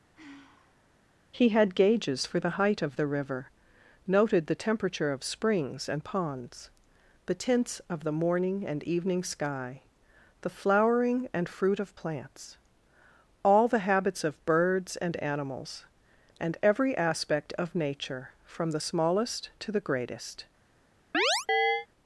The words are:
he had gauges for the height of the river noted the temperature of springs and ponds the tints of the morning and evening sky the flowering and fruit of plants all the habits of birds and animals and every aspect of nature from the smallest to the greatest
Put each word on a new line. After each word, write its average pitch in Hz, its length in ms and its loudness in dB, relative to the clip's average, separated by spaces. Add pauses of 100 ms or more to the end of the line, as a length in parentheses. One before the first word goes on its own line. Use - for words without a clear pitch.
(1300)
he 247 140 4
had 208 260 4
gauges 196 500 4
for - 140 -4
the 175 240 0
height 208 180 2
of 147 160 -4
the 151 120 -2
river 139 420 -4 (560)
noted 190 400 4
the 165 80 -2
temperature 180 580 -2
of 131 120 -6
springs 147 680 -2
and 147 140 -4
ponds 139 640 -6 (560)
the 185 80 -2
tints 247 560 0
of 156 140 -4
the 151 80 0
morning 180 560 0
and 147 160 -4
evening 180 400 0
sky 135 580 -6 (600)
the 180 80 -4
flowering 240 840 2
and 175 160 -2
fruit 196 300 0
of 196 160 -8
plants - 640 -10 (880)
all 208 240 8
the 202 180 0
habits 190 380 0
of - 180 -4
birds 180 540 2
and 170 260 -2
animals 143 600 -6 (520)
and 165 240 -2
every 262 360 2
aspect 160 560 -2
of 175 220 -6
nature 139 560 -4 (120)
from - 280 -4
the 151 100 -2
smallest 175 800 0
to - 120 -8
the 196 100 0
greatest - 680 -6 (1600)